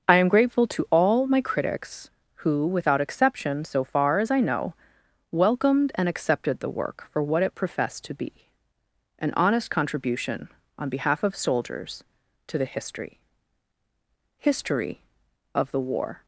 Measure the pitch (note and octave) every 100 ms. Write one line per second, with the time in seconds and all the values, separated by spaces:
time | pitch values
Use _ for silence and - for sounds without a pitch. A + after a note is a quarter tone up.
0 | - F3+ F#3 G3+ A#3+ - A#3 - - E3
1 | F#3 A#3 C4+ C4 B3+ - C3+ - - -
2 | - _ _ - D#3+ D3 D#3 F#3 D#3+ C#3
3 | C#3+ - C4 - D3 C#3+ D#3 C3+ B2+ C#3+
4 | C#3+ E3+ A3 C4+ F3+ A#2 C2+ - _ _
5 | _ _ _ E3 F#3 B3 C#4 C#4 C#4+ -
6 | F3 - - D3 - B2+ C3 - - -
7 | - D3+ D3 D#3+ F#3 - - - A#2 -
8 | - C#3+ A#2+ _ _ _ _ _ _ _
9 | _ _ D#3 - F3+ A#3 - - D3 C#3+
10 | C3 A#2+ - A2+ - _ _ - C#3+ C3+
11 | D3+ D3 G3+ - - B2 - B1+ - -
12 | _ _ _ _ - D3+ C3 - - -
13 | G#2+ _ _ _ _ _ _ _ _ _
14 | _ _ _ _ D4 C#4 - C3+ D#2+ -
15 | _ _ _ _ _ C#3 C#3 C3+ C3 G2+
16 | - -